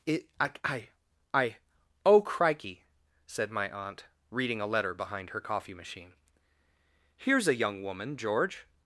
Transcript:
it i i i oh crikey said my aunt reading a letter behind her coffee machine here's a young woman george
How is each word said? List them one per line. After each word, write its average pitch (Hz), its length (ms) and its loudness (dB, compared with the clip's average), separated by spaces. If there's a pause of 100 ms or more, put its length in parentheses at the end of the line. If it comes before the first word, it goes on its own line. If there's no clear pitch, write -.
it 156 240 -4 (100)
i 147 120 0 (120)
i 135 260 -4 (440)
i 127 240 2 (480)
oh 208 160 10
crikey 156 640 0 (440)
said 107 240 -4
my 101 200 -2
aunt 98 340 -10 (240)
reading 120 300 -2
a 104 80 -2
letter 104 260 0
behind 95 360 -8
her 107 120 -8
coffee 101 320 -6
machine 87 400 -16 (1000)
here's 254 320 2
a 139 80 4
young 104 280 0
woman 98 340 -6
george 113 480 -2 (200)